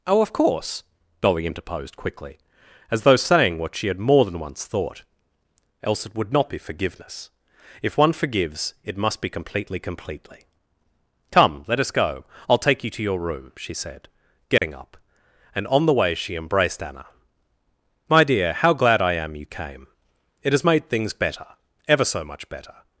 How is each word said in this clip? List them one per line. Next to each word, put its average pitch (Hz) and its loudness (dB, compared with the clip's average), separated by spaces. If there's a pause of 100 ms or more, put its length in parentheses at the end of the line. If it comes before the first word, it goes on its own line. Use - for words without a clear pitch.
"Oh, 202 4
of 208 0
course," - -2 (380)
Dolly 85 2
interposed 78 -10
quickly, - -12 (500)
as 113 -2
though 135 10
saying 127 4
what 80 -6
she - -4
had 92 -2
more 127 4
than 87 -8
once 73 -12
thought, - -6 (800)
"else 107 -2
it 101 -16
would 107 -4
not 143 2
be - -10
forgiveness. - -10 (520)
If - -4
one 151 6
forgives, 95 -4 (100)
it 98 -10
must 107 -2
be - -6
completely, 95 -6
completely. - -12 (880)
Come, 82 4
let 120 0
us 131 -2
go; 76 -2 (240)
I'll 120 6
take 139 0
you 120 -6
to - -8
your 95 -2
room," 71 -8
she - -12
said, - -12 (400)
getting 80 0
up, - -20 (580)
and 101 -4
on 147 2
the 156 4
way 92 2
she - -8
embraced 82 0
Anna. 67 -14 (1040)
"My 160 6
dear, 101 2
how 165 4
glad 120 4
I 90 2
am 78 -4
you 76 -12
came. 69 -14 (540)
It 139 0
has 143 0
made 160 2
things 110 -2
better, - -4 (420)
ever 139 4
so 90 -4
much 73 -16
better." - -14 (260)